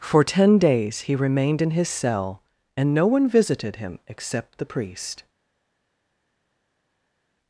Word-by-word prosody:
For 155 Hz, -2 st, +4 dB
ten 195 Hz, +6 st, +5 dB
days 115 Hz, -, +1 dB
he 140 Hz, -, -3 dB
remained 140 Hz, +3 st, 0 dB
in 160 Hz, 0 st, 0 dB
his 170 Hz, +1 st, -1 dB
cell, 95 Hz, -6 st, -4 dB, 0.4 s
and 145 Hz, +2 st, 0 dB
no 160 Hz, +4 st, +3 dB
one 270 Hz, +4 st, +3 dB
visited 145 Hz, -, 0 dB
him 95 Hz, -6 st, -12 dB
except -, -, -9 dB
the -, -, -7 dB
priest. -, -, -9 dB
145 Hz, 130 wpm, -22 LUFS, 115-175 Hz, 0.4 s, ten